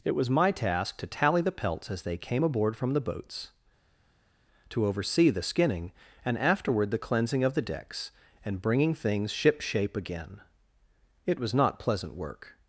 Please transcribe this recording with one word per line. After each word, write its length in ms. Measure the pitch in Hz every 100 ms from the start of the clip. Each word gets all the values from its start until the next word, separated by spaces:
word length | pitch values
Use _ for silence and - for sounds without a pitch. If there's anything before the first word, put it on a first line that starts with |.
It 80 | 156
was 180 | 147 120
my 220 | 139 185
task 460 | - 107 87 98 -
to 100 | 90
tally 340 | - 147 175
the 100 | 165
pelts 400 | - 92 82 -
as 100 | 95
they 160 | 92 85
came 260 | - 120
aboard 340 | 165 117 107 113
from 180 | 127
the 80 | 143
boats, 500 | 120 85 - - - _ _ _ _ _ _ _ _ _ _ _ _
to 140 | 120
oversee 460 | 104 101 92 - 170
the 120 | 95
skinning 500 | - - 170 87 87 - - -
and 120 | 127 113
afterward 540 | 139 196 - 110 101
the 80 | 107
cleansing 460 | - 117 117 135
of 100 | 131
the 60 | 135
decks 500 | 110 76 - - - _ _ _
and 160 | 104 95
bringing 320 | 110 127 156
things 380 | 156 107 104 104
ship 300 | - 151 147
shape 340 | - 110 101
again. 460 | 107 90 87 82 101 - _ _ _ _ _ _ _
It 140 | - 175
was 160 | 117
not 240 | 127 127 -
pleasant 360 | - 101 82 73
work. 380 | 76 - - -